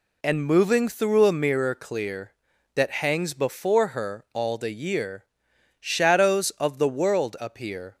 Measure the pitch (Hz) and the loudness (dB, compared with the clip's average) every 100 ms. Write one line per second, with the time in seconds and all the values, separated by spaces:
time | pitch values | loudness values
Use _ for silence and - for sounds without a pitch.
0 | _ _ 143 151 143 165 196 240 240 - | _ _ -2 -2 4 4 6 2 0 -2
1 | 214 214 208 160 147 135 131 127 - 117 | 2 4 4 4 0 0 -2 -4 -8 -6
2 | 101 95 98 _ _ _ _ - 135 - | -4 -6 -12 _ _ _ _ -2 -2 -2
3 | 147 160 175 135 135 - 185 220 214 131 | -2 -2 -4 -4 -6 -4 0 2 2 -4
4 | 104 104 _ 117 117 117 117 107 170 185 | -8 -10 _ -6 -4 -4 -6 -6 -4 -4
5 | 101 98 _ _ _ _ _ _ - - | -4 -10 _ _ _ _ _ _ -8 2
6 | 165 180 196 196 185 - 147 135 147 127 | 4 6 4 2 -2 -2 -4 0 0 2
7 | 185 196 131 - 117 - 113 95 92 _ | 0 2 -2 -6 -12 -8 -8 -8 -12 _